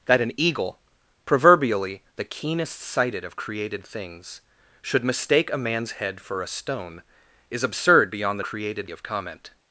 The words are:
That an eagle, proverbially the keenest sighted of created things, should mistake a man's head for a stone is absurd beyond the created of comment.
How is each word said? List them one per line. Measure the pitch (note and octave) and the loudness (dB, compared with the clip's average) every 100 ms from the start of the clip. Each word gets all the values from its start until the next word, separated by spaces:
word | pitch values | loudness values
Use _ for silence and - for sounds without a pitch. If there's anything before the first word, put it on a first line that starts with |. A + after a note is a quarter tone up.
That | - B2+ | 2 2
an | A#2 | 2
eagle, | - E3+ B2+ F#2 - _ _ _ _ - | 0 0 0 -6 -8 _ _ _ _ 0
proverbially | C#3 D#3 F3 C3 G2+ F#2+ G2 _ - | 8 10 8 6 0 -2 -8 _ -10
the | |
keenest | - - D3+ E3 D#3+ - | -8 -6 -4 -4 -6 -10
sighted | - - B2 G2+ | -4 0 0 -2
of | F2 - | -8 -10
created | - G#2+ G#2 G2+ - | -8 -6 -6 -8 -10
things, | A2+ F#2 E2+ F2 - _ _ _ _ | -10 -10 -12 -16 -20 _ _ _ _
should | - C3 | -2 0
mistake | B2 B2 - D3 - | 0 -2 2 2 2
a | C#3+ | -4
man's | A#2 A2+ A#2 | -2 -2 -4
head | - G2+ G2 | -6 -6 -6
for | - F#2+ | -8 -6
a | F2+ | -6
stone | - - C3 F2 E2 _ _ _ _ _ | -8 -6 -6 -8 -14 _ _ _ _ _
is | A#2+ | -4
absurd | B2 - - E3 G2+ | -4 0 6 6 6
beyond | G#2 G#2 G2+ | 0 -2 -2
the | |
created | F#2+ G#2+ G#2 G#2 F2 | -6 -6 -6 -6 -10
of | E2 | -12
comment. | - G#2 F2+ D#2 - _ _ | -8 -8 -8 -14 -20 _ _